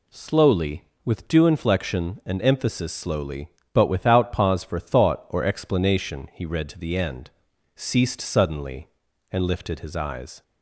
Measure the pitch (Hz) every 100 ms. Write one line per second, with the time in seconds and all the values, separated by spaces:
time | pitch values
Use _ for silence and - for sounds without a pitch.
0 | _ - - 156 151 95 78 76 _ _
1 | - 113 - 160 165 156 120 95 - 95
2 | 85 101 - 95 127 135 117 - 82 -
3 | 90 76 71 69 73 _ _ 127 95 92
4 | 120 120 120 - 98 92 - 87 - 135
5 | 95 71 - 87 95 - - 92 98 95
6 | - 71 71 - 85 80 76 87 82 90
7 | 82 64 - _ _ _ _ - - 123
8 | 127 - - 117 90 76 69 65 - _
9 | _ _ _ 92 90 87 - 80 78 80
10 | 73 64 64 - _ _